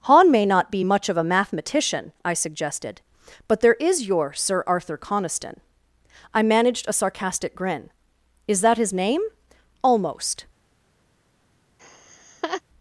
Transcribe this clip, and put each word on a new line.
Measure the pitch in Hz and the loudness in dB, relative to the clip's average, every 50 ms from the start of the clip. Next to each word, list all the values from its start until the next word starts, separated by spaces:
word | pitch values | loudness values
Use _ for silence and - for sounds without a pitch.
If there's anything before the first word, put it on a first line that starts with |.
| - | 4
"Hahn | - 277 330 381 349 | 6 6 8 8 8
may | 269 220 208 | 6 4 4
not | 196 196 180 - - | 4 4 2 2 0
be | - 190 | -2 -2
much | 185 185 196 196 - - | 0 2 0 0 0 -2
of | 180 | -2
a | 170 165 | -2 0
mathematician," | 165 180 190 202 - - 160 - - - 311 - - - 147 - 160 _ _ _ | 2 2 0 0 0 -6 -8 -8 -2 -2 -2 -2 -2 -6 -6 -8 -12 _ _ _
I | 175 170 | -6 -4
suggested. | - - 156 156 - 156 147 - - - 117 - - _ _ _ _ _ - - - _ - | -4 -6 -8 -6 -6 -8 -6 -6 -8 -10 -12 -12 -14 _ _ _ _ _ -20 -20 -20 _ -2
"But | 220 214 | 0 4
there | - 233 226 - | 4 2 4 4
is | 302 349 381 330 233 | 0 0 0 -2 -2
your | 190 190 165 147 143 147 | -2 0 0 0 -2 -6
Sir | - - - 196 180 - | -8 -4 -2 -2 -2 0
Arthur | - 180 180 - - 156 | -2 -2 -4 -4 -8 -12
Coniston." | - - - 202 208 190 160 - - - - - - _ _ _ _ _ _ _ _ _ _ _ - - _ - | -12 -6 -4 -4 -4 -4 -4 -8 -10 -10 -12 -16 -20 _ _ _ _ _ _ _ _ _ _ _ -20 -20 _ -2
I | 220 | 0
managed | 220 220 214 226 233 247 233 - - | 2 4 4 4 2 2 0 -2 -6
a | - 208 | -4 -2
sarcastic | - 208 190 - - 202 185 - - - - _ | -2 -2 -2 -4 -4 -6 -4 -4 -4 -8 -8 _
grin. | - 185 190 165 131 - - _ _ _ _ _ _ _ _ _ _ _ | -6 -6 -6 -6 -6 -10 -18 _ _ _ _ _ _ _ _ _ _ _
"Is | - 214 185 | -2 -2 2
that | 196 226 233 | 4 2 4
his | 226 233 190 190 | 2 0 -2 -2
name?" | 185 185 208 262 349 427 440 _ _ _ _ _ _ _ _ _ _ - | -2 -2 0 0 -2 -2 -6 _ _ _ _ _ _ _ _ _ _ 2
"Almost. | 262 247 220 180 151 - - - - - - - _ _ _ _ _ _ _ _ _ _ _ _ _ _ _ _ _ _ _ _ _ _ _ _ _ _ _ - - - _ _ _ - _ _ - - _ - 320 359 349 _ _ _ _ | 2 2 2 0 -4 -6 -8 -8 -8 -8 -8 -14 _ _ _ _ _ _ _ _ _ _ _ _ _ _ _ _ _ _ _ _ _ _ _ _ _ _ _ -20 -20 -20 _ _ _ -20 _ _ -20 -12 _ -10 -10 -10 -12 _ _ _ _